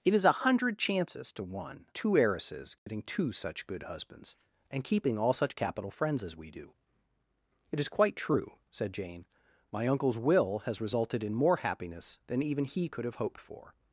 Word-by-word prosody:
It 185 - +6
is 205 -3 +4
a 185 - +11
hundred 250 -4 +3
chances 185 -4 0
to - - -7
one 95 +1 -10
two - - +1
heiresses - - +2
getting 105 0 -9
two - - -2
such - - -4
good - - -8
husbands, - - -9 0.3
and 135 -1 -4
keeping 140 - +1
all 120 +4 +4
such 130 +2 0
capital 100 -2 -3
friends 150 -3 -1
as 80 -3 -9
we 80 0 -14
do." 75 - -16 0.9
"It 155 - -4
is 145 0 +5
quite 210 0 +4
true," - - 0 0.2
said 100 - -4
Jane; 85 -3 -8 0.4
"my 110 +3 -3
uncle's 135 -2 +2
will 115 - +4
has 105 0 -4
resulted 115 +1 -1
in 105 +1 -3
more 155 +9 +5
happiness 85 - -5
than 125 +2 0
even 145 -1 0
he 155 +6 -2
could 120 -6 -7
have 120 -1 -4
hoped - - -4
for." - - -17
125 Hz, 190 wpm, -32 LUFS, 105-155 Hz, 0.9 s, a